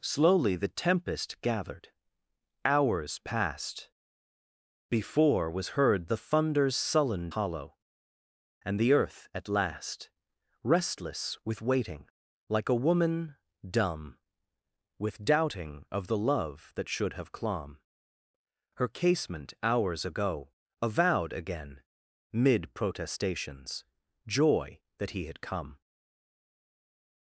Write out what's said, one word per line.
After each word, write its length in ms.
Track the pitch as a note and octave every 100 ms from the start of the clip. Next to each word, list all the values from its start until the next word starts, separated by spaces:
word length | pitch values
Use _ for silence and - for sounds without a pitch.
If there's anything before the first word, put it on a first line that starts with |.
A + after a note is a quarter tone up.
Slowly 540 | - - D#3+ F#3+ A#2
the 120 | F2+ G2
tempest 720 | - F3 F#3 - D#2+ - -
gathered. 480 | - A3 - E2 - _ _ _ _ _ _ _
Hours 540 | C3 D3 C#3 F2+ D2+ -
passed 720 | - A2+ F2+ C#2 - - - _ _ _ _ _ _ _ _ _ _
Before 640 | A2+ - - D#3 G#2 E2
was 240 | F2 F#2+
heard 320 | - C3+ G2 E2+
the 100 | A2
thunder's 580 | - D#3 D#3 C#3+ C#3
sullen 540 | C3 - D#3 C#3 F#2 E2+
hollow; 480 | G#2+ G2+ E2 C#2+ _ _ _ _ _ _ _ _ _
and 160 | G#2 G2+
the 120 | A#2
Earth 360 | C#3 F#2+ - -
at 140 | F#2+ -
last, 600 | G2+ F2+ - - - - _ _ _ _ _
Restless 760 | A2+ E3+ F3 - E2 - - -
with 180 | - A2
waiting, 460 | A2+ C3 A#2 D2+ - _ _ _ _
like 200 | G#2+ G#2+
a 120 | A#2+
woman, 560 | C#3 F3 E3+ E3 D#3+ - _ _ F#2+
dumb 500 | A2 F#2+ D#2+ D2+ - _ _ _ _ _ _ _ _
With 240 | G#2 -
doubting 600 | G#2+ D3+ D#3+ G2 D#2 D2 -
of 160 | G2+ F#2
the 120 | G#2+
love 540 | A2+ C#3+ D#2 C#2 - -
that 120 | F#2
should 260 | - G2+
have 180 | F#2 E2+
clomb 480 | - A2 F2+ D2 C#2+ _ _ _ _ _ _ _ _ _ -
Her 120 | B2
casement 680 | - F3 F3 - E2 C#2 -
hours 420 | A2+ A#2+ G2 E2 F2+
ago, 440 | D#2+ G2+ D#2 C#2 _ _ _
avowed 520 | A#2 A2 F3+ B2+ E2
again, 500 | E2 F2 E2 D2 C#2 _ _ _ _ _
'Mid 400 | A2+ C3+ A2 E2
protestations, 1120 | - G#2 - D#2+ - G2+ E2+ - C#2 C2 - _ _ _ _ A2
joy 520 | G#2+ D#3 G2+ C#2 - _ _
that 120 | G2+
he 160 | F#2+ D#2
had 140 | -
come. 400 | - F#2 C#2+ C#2+ _ _ _ _ _ _ _ _ _ _ _ _ _ _